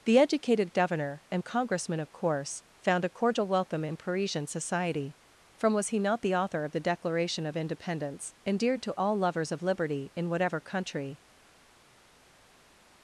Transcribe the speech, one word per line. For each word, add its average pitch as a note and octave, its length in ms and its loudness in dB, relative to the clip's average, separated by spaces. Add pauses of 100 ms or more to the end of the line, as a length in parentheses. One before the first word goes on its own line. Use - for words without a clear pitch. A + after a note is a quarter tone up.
The A3+ 140 6
educated B3 560 4
governor D3+ 560 0
and F3+ 160 -2
congressman F#3+ 540 -2
of D3+ 120 -8
course D3 520 -2 (160)
found F3+ 260 2
a F3 40 -2
cordial A#3 360 2
welcome F#3 400 0
in D#3 120 -6
Parisian F3+ 500 -2
society, D#3+ 680 -4 (400)
from A3 200 4
was G#3 140 0
he A3 100 0
not G3+ 240 0
the F#3 120 2
author F3+ 300 0
of D3+ 60 -6
the E3 80 -2
Declaration E3+ 680 0
of D3+ 100 -4
Independence, D#3+ 800 -4 (100)
endeared A#3 380 0
to G3+ 160 -6
all G3+ 180 2
lovers F3 360 0
of D#3+ 100 -4
liberty, D#3 540 -2
in E3+ 140 -4
whatever E3+ 320 0
country. C#3+ 600 -6 (1800)